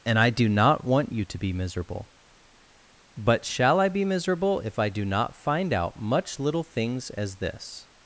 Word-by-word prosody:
And 115 -1 +3
I 110 +2 +7
do 115 -1 +2
not 105 +10 +4
want 130 +3 +2
you 110 -4 -3
to - - -10
be 95 -2 -4
miserable. 90 -1 -7 1.1
But 115 +2 +2
shall 125 +8 +4
I 195 0 +4
be 195 +1 -1
miserable 190 +1 0
if 110 +1 -8
I 105 -1 +2
do 105 0 -5
not 100 +4 -1
find 155 +6 -1
out 85 +5 -2
much 115 +5 -1
little 150 +4 -1
things 125 -3 -4
as 100 -2 -6
this. - - -8
120 Hz, 185 wpm, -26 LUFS, 105-155 Hz, 1.1 s, I